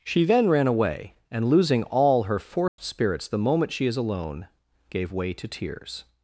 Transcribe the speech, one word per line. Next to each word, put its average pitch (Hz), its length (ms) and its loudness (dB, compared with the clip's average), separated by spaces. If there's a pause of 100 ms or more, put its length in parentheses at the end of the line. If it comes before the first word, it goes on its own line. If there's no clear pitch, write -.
She 170 220 2
then 226 240 4
ran 143 180 4
away, 110 460 0 (160)
and 113 160 -2
losing 143 380 4
all 131 400 2
her 101 160 -2
forced - 440 -6
spirits 95 440 -4
the 110 100 -2
moment 143 340 0
she - 140 -2
is 120 120 -2
alone, 90 500 -4 (420)
gave 92 240 -4
way 92 220 -4
to - 140 -10
tears. - 560 -10 (200)